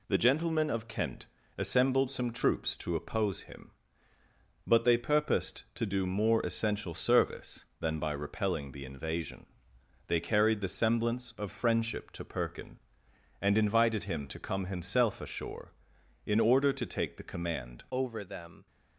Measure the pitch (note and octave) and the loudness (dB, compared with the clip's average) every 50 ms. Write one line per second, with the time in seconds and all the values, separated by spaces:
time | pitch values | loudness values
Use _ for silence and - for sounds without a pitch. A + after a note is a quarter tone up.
0 | _ - G2+ F2 F#2+ A#2+ C#3 D#3 E3+ E3+ D#3+ D#3 D#3 D3+ A#2 A#2 A2 - - A#2+ | _ 0 0 4 4 4 2 2 0 0 0 0 0 0 -2 -4 -4 -6 -4 -2
1 | F2 C#2 A#1 - - _ _ _ _ _ _ - G2 - - B2 B2+ C3+ B2+ C3+ | -2 -2 -4 -10 -16 _ _ _ _ _ _ -2 -2 2 4 4 4 4 4 2
2 | C3+ B2+ - - B2+ A#2+ A#2 - - B2+ E2+ - - - - - - F2 F2 D#2 | 0 0 -2 -2 -2 -4 -2 2 2 2 2 2 -2 -6 -6 -4 -4 -2 -2 -2
3 | - - - A2+ A2 G#2 F#2 - - - - - - - _ _ _ _ _ _ | -2 -2 0 2 2 2 0 -4 -8 -10 -14 -14 -14 -18 _ _ _ _ _ _
4 | _ _ _ _ _ _ _ _ _ _ _ _ _ F2+ A#2 A2+ - B2 A#2+ A#2+ | _ _ _ _ _ _ _ _ _ _ _ _ _ 4 4 6 6 4 4 4
5 | A#2+ - D3+ D3+ D3 - A#2 F#2 - - - - - _ _ - A#2 G2 G2 G2 | 2 2 2 2 2 2 0 2 2 -2 -8 -8 -16 _ _ -4 -2 0 2 0
6 | F#2 F#2 F#2 G2+ G#2+ A2+ A2+ A2+ - F2+ - - - G#2+ G#2 G2+ - F2+ D#2+ - | 0 2 0 2 2 2 2 2 2 0 0 0 2 0 0 0 -4 -6 -6 -4
7 | - - A#2+ A#2+ F#2+ - - - - - - - - _ _ _ E2 D#2+ D#2+ D#2 | 0 4 4 4 4 4 -2 -10 -10 -12 -12 -12 -14 _ _ _ -2 -2 0 0
8 | D#2+ D2+ D2+ C#2+ D2 D2 - - G2+ G2 F2+ D2+ C#2+ C#2 C2+ C#2 C2+ C2 C2+ C2+ | -2 -2 -2 -2 -4 -6 -4 -2 0 0 0 -2 -4 -6 -8 -8 -8 -8 -8 -6
9 | D2+ D#2+ D#2+ E2+ D#2+ C#2+ B1+ G1+ G1+ _ _ _ _ _ - - _ _ _ _ | -4 -2 -2 -2 -2 -4 -10 -14 -16 _ _ _ _ _ -20 -20 _ _ _ _
10 | _ - E2+ E2+ - - A2 G#2+ G#2+ A2 A2+ G#2 G2+ F#2 - - A#2 A2 A#2 A#2 | _ -2 -2 -2 0 2 2 4 4 4 2 2 0 -2 0 2 2 2 2 2
11 | A#2 A#2 A#2+ B2+ - - - - G#2 F#2+ - - - A#2 A2+ A2+ A2+ A2+ - - | 2 0 0 -2 -4 -6 -4 -6 -6 -6 -6 -2 0 2 2 2 2 0 -4 -6
12 | - - - - - - - F#2 E2+ D#2+ - - G#1 G1+ - - _ _ _ _ | -8 -10 -12 -12 -10 -6 -2 -2 -2 -2 -4 -10 -10 -10 -14 -20 _ _ _ _
13 | _ _ _ _ _ _ _ _ F#2+ G2+ G2+ A2 G#2+ G#2 G#2+ A2+ A#2 A#2 G#2+ G#2 | _ _ _ _ _ _ _ _ 0 2 4 4 2 4 4 4 4 4 2 -2
14 | - G2+ F2 D2+ C#2 C#2 - - - - G2+ G2 F#2 F2+ G2 F2+ E2+ - - B2 | -2 -2 -4 -4 -4 -6 -10 -10 -6 -4 -4 -2 -2 -4 -4 -4 -2 0 2 4
15 | B2 G#2+ - - D2 - - - C2+ A#1+ G#1 G1+ G1+ - _ _ - _ _ - | 2 2 0 -6 -10 -8 -6 -6 -6 -6 -6 -8 -10 -14 _ _ -20 _ _ -20
16 | _ _ _ _ _ - G#2 A2 A2 A2+ B2 C3+ C#3 C#3+ C3+ - A#2+ F#2+ - G#2 | _ _ _ _ _ 0 2 4 4 6 4 4 4 2 0 0 -4 -4 -2 -2
17 | F2 - - - - - - F2 F2 E2+ D#2+ C2+ A#1+ A#1+ A#1+ A#1 - _ B2+ B2+ | -2 -2 -4 -12 -12 -8 -6 -4 -2 -2 -2 -4 -6 -8 -12 -16 -10 _ -2 -2
18 | C3+ B2 A2+ A2 G2 F2+ G2 F2+ E2+ E2+ F2 F#2 G#2 _ _ _ _ _ _ | -2 -2 -4 -8 -8 -8 -10 -10 -10 -12 -16 -20 -20 _ _ _ _ _ _